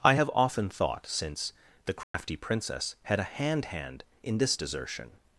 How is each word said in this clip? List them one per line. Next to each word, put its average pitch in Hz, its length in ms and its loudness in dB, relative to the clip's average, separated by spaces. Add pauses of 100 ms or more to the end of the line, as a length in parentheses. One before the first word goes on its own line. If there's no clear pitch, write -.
I 135 120 8
have 143 200 4
often 123 360 4
thought, - 380 0
since, - 440 -4 (360)
the 95 60 0
crafty - 440 -6
Princess - 580 -4 (100)
had 101 140 2
a 95 120 -2
hand 147 360 0
hand 67 360 -8 (200)
in 110 140 0
this 131 180 4
desertion. 67 580 -4 (280)